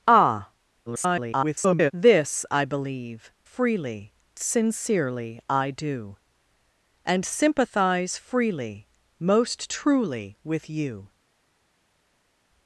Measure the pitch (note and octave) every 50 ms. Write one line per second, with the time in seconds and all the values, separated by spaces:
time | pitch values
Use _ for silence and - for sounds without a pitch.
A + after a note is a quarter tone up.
0 | _ - A#3+ G#3+ F3 C3+ A2+ G#2 G2+ _ _ _ _ _ _ _ _ A#2 A#2+ -
1 | - F3+ F3+ E3+ B2 A#2 A2+ C3+ C#3 D#3 D3 - - F#3+ F3+ D#3+ E3+ C#3 - F3
2 | F3+ A#3+ G#3+ E3 C#3+ - - - - - - C#3+ C#3+ C3 D3 C#3 C3+ C#3 C3+ B2+
3 | A#2+ A#2 A#2 A2 - - _ _ _ _ - - B3 A#3+ A3+ G3 D3 B2 A2 G#2
4 | G2+ - _ _ _ _ _ - - - - A#3+ A3 A3+ A3 - - - A3 F3+
5 | D3 B2+ B2+ B2 A#2 A2+ A2+ A#2 _ - C3+ C3+ C3+ C#3 C3+ - D#3 D3+ C#3 B2
6 | G#2+ G2+ G#2 _ _ _ _ _ _ _ _ _ _ _ _ _ _ _ _ _
7 | _ - F3+ F#3+ F#3 - - - D4+ D4+ D4+ - A#3+ - - G#3 F#3+ F#3 F3+ F3+
8 | F3+ F#3 - - - - - B3 A#3+ A3 F#3 D3 A#2+ A2 G#2 G#2 - _ _ _
9 | _ _ _ _ E3 F3+ G3+ A3+ A#3+ - - - - - - - - D4+ C#4+ C4
10 | A#3 E3+ B2+ A2+ G#2 G2 G#2+ _ _ D#3 D#3+ D#3 - - D#3 D#3 D3+ C3+ A2+ G2
11 | G2+ G#2 _ _ _ _ _ _ _ _ _ _ _ _ _ _ _ _ _ _
12 | _ _ _ _ _ _ _ _ _ _ _ _ _